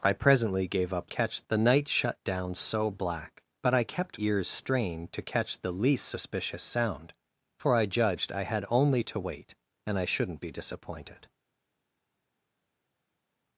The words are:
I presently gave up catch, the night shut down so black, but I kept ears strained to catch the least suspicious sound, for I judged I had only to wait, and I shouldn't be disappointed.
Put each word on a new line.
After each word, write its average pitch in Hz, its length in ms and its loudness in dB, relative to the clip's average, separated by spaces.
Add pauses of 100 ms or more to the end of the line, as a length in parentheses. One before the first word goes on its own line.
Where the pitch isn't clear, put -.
I 101 100 4
presently 107 540 4
gave 92 260 0
up 90 180 -4
catch, - 420 -4
the 113 80 2
night 127 320 4
shut - 340 -2
down 90 300 -2
so 107 380 -2
black, 87 520 -6 (200)
but 123 100 4
I 127 100 4
kept - 380 -6
ears 104 300 2
strained 90 640 -2
to - 100 -6
catch - 380 -4
the 92 100 -4
least 113 380 0
suspicious - 560 -6
sound, 90 500 -2 (420)
for 131 200 2
I 113 100 4
judged 101 460 0
I 98 100 -2
had 101 260 -2
only 127 360 4
to - 160 -4
wait, 87 360 -8 (300)
and 101 140 0
I 92 60 2
shouldn't 90 360 -2
be 82 100 -6
disappointed. - 760 -10 (2250)